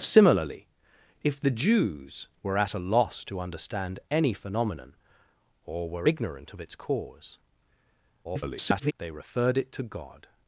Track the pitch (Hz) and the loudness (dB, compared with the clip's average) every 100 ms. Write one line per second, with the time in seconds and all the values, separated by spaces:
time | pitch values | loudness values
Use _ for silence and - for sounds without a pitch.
0 | - 220 196 98 78 65 _ _ _ _ | 10 10 10 6 0 -8 _ _ _ _
1 | _ _ 151 135 135 113 160 233 113 73 | _ _ -2 0 0 2 2 4 2 -2
2 | 67 - - _ 98 98 101 98 90 113 | -12 -14 -14 _ -2 0 0 -2 2 2
3 | 110 - - 95 90 82 - 104 95 95 | 2 -2 -8 -8 -8 -8 -6 -4 -4 -8
4 | _ 156 151 98 98 107 113 78 65 _ | _ 0 0 -2 -4 -2 -2 -4 -12 _
5 | _ _ _ _ _ _ - 85 85 85 | _ _ _ _ _ _ -8 -6 -4 0
6 | 104 156 104 69 69 87 82 - - 131 | 0 0 -6 -6 -14 -14 -12 -12 -4 -4
7 | 71 65 - - _ _ _ _ _ _ | -6 -14 -18 -20 _ _ _ _ _ _
8 | _ _ - 90 69 64 - - 139 - | _ _ -8 -6 -4 -2 0 0 -2 -4
9 | 85 76 - 123 123 127 127 - 117 85 | -10 -10 -8 -2 0 0 -4 -10 -10 -10
10 | 67 71 - _ | -14 -20 -20 _